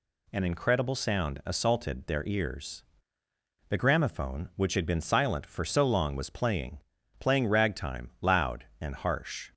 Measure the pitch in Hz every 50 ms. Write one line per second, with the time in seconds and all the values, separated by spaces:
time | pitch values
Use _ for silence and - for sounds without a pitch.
0 | _ _ _ _ _ _ - 101 92 87 82 - - 120 123 123 123 127 135 -
1 | - 120 104 98 82 73 69 - - - 85 - - 113 117 117 - - 65 65
2 | 69 - 78 73 - - 101 101 85 65 64 69 - - - - _ _ _ _
3 | _ _ _ _ _ _ _ _ _ _ _ _ _ _ 104 87 - 131 147 165
4 | 156 120 - - 71 65 67 71 90 - _ - 98 92 - 101 82 87 85 82
5 | 76 - - 120 143 131 87 71 - - - - 82 - - 147 143 131 113 95
6 | 80 73 69 69 67 - - - 123 117 104 80 65 65 69 71 _ _ _ _
7 | _ _ _ - - 127 135 135 127 101 104 107 110 110 92 - - 71 64 62
8 | 60 60 - _ - 92 92 90 76 64 58 57 - - - _ - 73 67 -
9 | - 90 76 - - - - - - - _